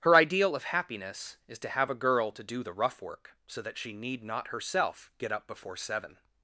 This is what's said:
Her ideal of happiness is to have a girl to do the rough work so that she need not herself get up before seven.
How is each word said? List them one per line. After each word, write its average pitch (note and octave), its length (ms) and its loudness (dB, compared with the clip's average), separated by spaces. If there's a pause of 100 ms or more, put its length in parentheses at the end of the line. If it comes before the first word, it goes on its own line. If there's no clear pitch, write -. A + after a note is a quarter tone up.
Her E3+ 140 8
ideal E3 400 6
of B2+ 100 -6
happiness G#2+ 720 -6 (100)
is - 120 -14
to A#2 100 -6
have C3+ 200 2
a C3+ 60 -2
girl A#2 360 2
to A2+ 120 -14
do A#2+ 200 -6
the F#2 100 -8
rough G#2+ 280 0
work - 440 -12
so - 160 -8
that G#2+ 160 -10
she A#2 140 -8
need A#2 320 -8
not A2 240 -6
herself - 720 -2
get A2+ 140 -4
up G#2+ 140 -4
before G2 300 -10
seven. F#2+ 420 -8 (260)